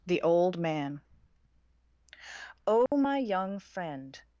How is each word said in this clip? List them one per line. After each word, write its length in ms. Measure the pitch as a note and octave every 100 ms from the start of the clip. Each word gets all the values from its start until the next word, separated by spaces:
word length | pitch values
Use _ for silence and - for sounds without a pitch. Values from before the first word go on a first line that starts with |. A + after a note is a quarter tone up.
| -
The 140 | F3+
Old 340 | E3 E3+ F3+ F3
Man. 440 | E3 D#3 C#3+ C#3+ _ _ _ _ _ _ _ _ _ _ _ - - - - -
Oh, 320 | - A3 B3+ C#4+
my 220 | C#4 C#4
young 400 | A#3 F#3 F#3+ G3
friend! 600 | - - E3+ C#3 C3+ - _ _